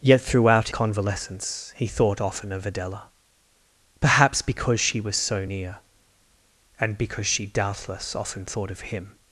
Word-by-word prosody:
Yet 130 -1 +9
throughout 115 -3 +5
convalescence 100 -3 -3
he - - -3
thought 100 -1 +1
often 100 +1 -4
of 95 +1 -7
Adela, 95 +1 -7 0.9
perhaps - - +6
because 120 -3 -1
she 115 - +3
was 105 -1 -3
so 100 -2 0
near, 95 0 -8 1.0
and 110 -2 -1
because 105 -2 -4
she 105 0 +2
doubtless 100 0 -4
often 95 - -6
thought 100 -2 -6
of 95 - -11
him. 105 -1 -10
100 Hz, 140 wpm, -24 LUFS, 95-110 Hz, 1.0 s, Yet